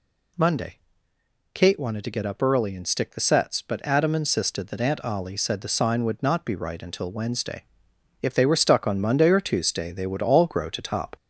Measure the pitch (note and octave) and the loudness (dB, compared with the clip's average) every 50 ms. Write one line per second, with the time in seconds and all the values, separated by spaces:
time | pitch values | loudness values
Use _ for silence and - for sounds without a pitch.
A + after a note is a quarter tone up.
0 | _ _ _ _ _ _ _ - D#3+ E3+ E3 B2 F2 E2+ - _ _ _ _ _ | _ _ _ _ _ _ _ 2 2 2 2 0 -4 -8 -12 _ _ _ _ _
1 | _ _ _ _ _ _ _ _ _ _ _ - F#3 F#3+ G3 - C#3+ A#2 A2 G#2 | _ _ _ _ _ _ _ _ _ _ _ 4 4 4 4 2 -2 -4 -4 -4
2 | G2+ A#2 - A2+ G2+ G2+ G2 - C3+ C3 C3+ B2+ A2 G2+ F#2+ F#2 F#2 - - - | -6 -4 -4 -2 -4 -4 -2 0 0 2 2 2 0 -2 -4 -6 -6 -4 -2 -2
3 | A#2 _ _ - - - D#3+ C3 - - - - - - A2+ - - D3 C#3 D3 | -4 _ _ -4 0 2 2 2 2 0 -8 -10 -6 -6 -8 -6 -2 0 0 0
4 | D3+ D#3 D#3 D#3+ D#3 - - A2+ G2+ - - - F2+ - - G2 A#2+ C3+ D3+ - | 2 0 -2 -2 -2 -2 -2 -2 -2 -2 -4 -6 -8 -8 -4 -2 -2 -2 -2 -2
5 | - B2 G#2+ G2 F#2 F#2 G2 G2+ - - G#2+ F#2+ - G2+ - - B2 A2+ A#2 A#2+ | -4 -6 -4 -4 -6 -6 -6 -6 -4 -4 -4 -4 -4 -6 -2 0 0 2 2 0
6 | A#2 A2+ G#2+ _ - C3+ D#3+ E3+ _ - G2+ F2 F2+ E2 E2+ E2 F2 F2 - - | 0 -2 -2 _ 0 0 0 -2 _ -6 -6 -4 -4 -8 -8 -8 -10 -12 -8 -6
7 | F#2 F2+ G2+ A2+ A2 A#2 B2 A#2 - - - - _ _ _ _ _ _ _ _ | -6 -6 -4 -4 -4 -4 -4 -4 -6 -8 -10 -12 _ _ _ _ _ _ _ _
8 | _ _ _ _ - C3 - - B2+ C#3 D#3+ D#3 - - C#3 A#2 - A2 G2+ G2 | _ _ _ _ -6 0 2 2 4 4 2 2 6 4 4 4 4 0 0 2
9 | G2 A2 B2 C#3+ D#3+ E3+ F#3 G3 G3 - - F#2 D#2+ - - - E2 E2+ F2 F#2+ | 2 2 4 4 6 6 4 4 2 0 -2 -2 -2 -2 -4 -4 -6 -6 -6 -4
10 | F#2+ F#2+ F#2+ F#2+ G2+ G2 C3 D#3+ F3 E3 - E2 D#2 D#2+ - - - - A2 G2 | -4 -4 -2 -2 2 4 6 6 6 4 0 -4 -4 -2 -8 -10 -6 -4 -4 -4
11 | - - - _ _ | -4 -6 -12 _ _